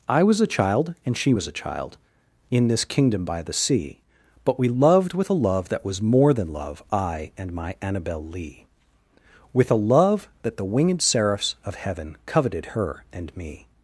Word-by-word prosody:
I 160 +4 +4
was 220 +2 +5
a 215 - +4
child 150 - 0
and 125 -2 -1
she 135 +3 +2
was 100 -8 +1
a - - -9
child, - - -8 0.5
In 120 -1 +3
this 115 -1 +1
kingdom 115 -11 +1
by 85 -1 -5
the 75 - -10
sea; - - 0 0.5
But - - +1
we 125 -1 +2
loved 170 +9 +5
with 190 +1 -2
a 195 -4 +1
love 95 -1 0
that - - -4
was 95 0 -5
more 130 +7 +5
than 95 - -3
love 75 -1 -10
I 85 -7 -3
and 95 -2 -10
my 85 +2 -8
Annabel 85 -5 -6
Lee; 80 -1 -13 0.9
With 125 0 +3
a 110 -4 +2
love 190 - +4
that 115 - -5
the 100 - -7
winged 150 - +1
seraphs 100 -5 +2
of - - -7
heaven 80 -5 -9
Coveted - - -1
her - - -5
and 85 -4 -12
me. 80 -5 -14
105 Hz, 190 wpm, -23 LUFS, 90-140 Hz, 0.9 s, was